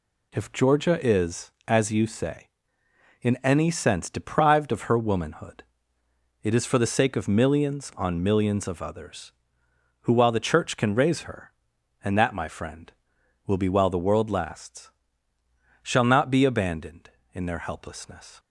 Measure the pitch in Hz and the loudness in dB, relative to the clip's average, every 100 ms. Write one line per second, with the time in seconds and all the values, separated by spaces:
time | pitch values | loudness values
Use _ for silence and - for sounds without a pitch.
0 | _ _ _ - - - 131 147 175 165 | _ _ _ -10 -8 0 2 4 2 0
1 | 127 98 85 85 - _ - 113 104 107 | 2 2 2 -6 -16 _ 0 0 2 0
2 | 110 - 85 - _ _ _ _ _ _ | -2 -2 -8 -8 _ _ _ _ _ _
3 | _ _ 120 127 135 143 165 165 131 90 | _ _ -2 0 2 2 2 0 0 0
4 | - - - - 151 151 151 107 - 120 | -4 -10 -4 2 4 4 2 -6 0 -2
5 | 110 95 78 - 90 - _ _ _ _ | 0 -2 -4 -10 -16 -18 _ _ _ _
6 | _ _ _ _ 107 117 - 131 113 - | _ _ _ _ 0 0 2 0 2 2
7 | 135 123 104 104 131 147 143 143 - - | 0 0 0 2 4 2 0 -4 -12 -6
8 | 92 85 95 107 107 104 95 82 78 82 | -4 -2 2 2 2 -2 -6 -10 -12 -12
9 | 80 - - _ _ _ _ _ _ _ | -16 -18 -20 _ _ _ _ _ _ _
10 | - 120 120 113 - 165 170 - 104 104 | 0 4 4 2 0 0 0 -4 -2 2
11 | 151 156 - - - _ _ _ _ _ | 0 0 -6 -18 -20 _ _ _ _ _
12 | 101 98 117 95 80 - 80 80 87 _ | -2 2 2 0 -8 -8 -12 -12 -20 _
13 | _ _ _ _ - 95 95 95 95 90 | _ _ _ _ -4 0 2 2 2 0
14 | 92 107 107 98 80 76 - - - _ | 0 0 0 -4 -6 -12 -20 -20 -20 _
15 | _ _ _ _ _ _ _ _ - 131 | _ _ _ _ _ _ _ _ -2 2
16 | 120 131 147 131 135 113 92 82 78 85 | 4 4 4 2 2 2 -2 -4 -10 -18
17 | - _ _ 95 90 85 - 80 - - | -20 _ _ -8 -6 -6 -8 -10 -14 -16
18 | - 87 - - _ | -18 -20 -20 -20 _